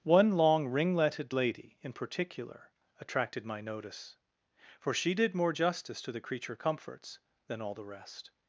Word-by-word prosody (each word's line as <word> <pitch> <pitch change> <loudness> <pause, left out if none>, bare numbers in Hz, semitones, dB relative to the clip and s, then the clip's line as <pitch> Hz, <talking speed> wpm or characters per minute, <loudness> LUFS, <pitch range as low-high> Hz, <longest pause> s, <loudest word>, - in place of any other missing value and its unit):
One 190 +7 +8
long 160 -4 +6
ringletted 150 +1 +1
lady 125 -4 -1
in - - -9
particular - - -7 0.3
attracted - - -3
my 110 -1 -7
notice, 110 -2 -10 0.6
for - - -2
she 170 - +2
did 225 +1 +2
more 175 -1 +2
justice 170 +2 -1
to - - -7
the 115 -2 -7
creature 125 -1 -7
comforts 155 +7 -5 0.3
than 115 -1 -7
all 100 -1 -6
the 110 -1 -12
rest. 100 -1 -14
150 Hz, 155 wpm, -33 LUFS, 110-170 Hz, 0.6 s, One